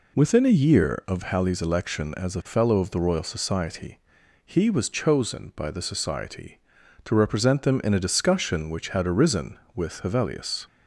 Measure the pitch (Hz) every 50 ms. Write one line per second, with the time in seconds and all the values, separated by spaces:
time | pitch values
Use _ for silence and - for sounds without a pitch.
0 | _ _ _ 135 151 - - 240 262 269 226 151 131 156 156 101 78 71 57 -
1 | _ - 95 90 - - - 92 92 92 90 - 85 82 85 87 - - - -
2 | 78 76 - - 92 90 90 92 - - - 117 113 120 110 98 90 90 - 90
3 | 85 87 85 80 80 - - - - - 101 95 85 80 - - - - - _
4 | _ _ _ _ _ _ _ _ _ - - 165 202 233 202 131 101 - - -
5 | - 156 151 139 117 - - - - 92 _ - 82 78 80 90 - - 98 -
6 | - - 73 60 53 - - - - - - _ _ _ _ _ _ - _ -
7 | _ - 113 107 107 - - 107 110 127 139 139 - 139 131 127 - 107 104 95
8 | 92 90 - - - 180 185 180 - - - 80 78 78 80 82 - - - 98
9 | 87 90 87 98 151 170 120 87 65 52 - - _ _ _ - 85 78 - -
10 | - 92 98 127 113 71 - - - - - - - _ _ _ _